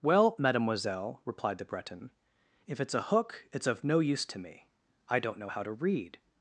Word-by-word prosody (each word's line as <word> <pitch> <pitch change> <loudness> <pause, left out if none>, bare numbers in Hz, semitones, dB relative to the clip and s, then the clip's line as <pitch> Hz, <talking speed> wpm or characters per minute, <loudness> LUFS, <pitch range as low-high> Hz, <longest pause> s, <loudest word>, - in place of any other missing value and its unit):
"Well, 200 +9 +7
Mademoiselle," 115 -8 +1
replied - - -3
the - - -8
Breton, - - -10 0.6
"if - - -7
it's 135 -1 -2
a - - +3
hook, 225 +3 0
it's 140 -2 -4
of 125 - +1
no 155 +3 +4
use 145 -3 +2
to 100 - -9
me. 90 - -15 0.4
I 125 +1 +4
don't 110 -3 -4
know 100 -1 -9
how 100 +1 -5
to 105 +1 -6
read!" 175 - -2
130 Hz, 195 wpm, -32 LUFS, 105-160 Hz, 0.6 s, Well